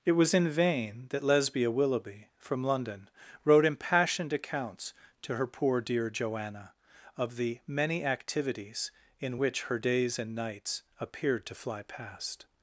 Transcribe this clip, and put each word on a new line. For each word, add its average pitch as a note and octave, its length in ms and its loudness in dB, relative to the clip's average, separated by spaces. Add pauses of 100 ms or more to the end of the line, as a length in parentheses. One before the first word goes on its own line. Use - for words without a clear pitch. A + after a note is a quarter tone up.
It E3+ 100 4
was E3 200 6
in F3 160 4
vain C3 640 0
that C#3 120 -2
Lesbia C#3 460 4
Willoughby, A#2 680 -2
from C3 280 -4
London, A#2 440 -2 (380)
wrote D3+ 200 10
impassioned D#3+ 680 2
accounts C3+ 640 -6 (260)
to C3 140 -4
her B2+ 100 0
poor B2+ 340 0
dear A#2 300 0
Joanna G#2+ 640 -6 (460)
of A#2+ 180 -4
the A#2 320 -2
many D3+ 360 -2
activities C3 880 -4 (280)
in B2+ 180 -6
which B2+ 280 -2
her A#2+ 140 -2
days B2 400 0
and A2+ 200 -6
nights A2+ 460 -6 (180)
appeared B2+ 460 -2
to - 80 -12
fly G#2+ 280 -8
past. - 640 -12 (160)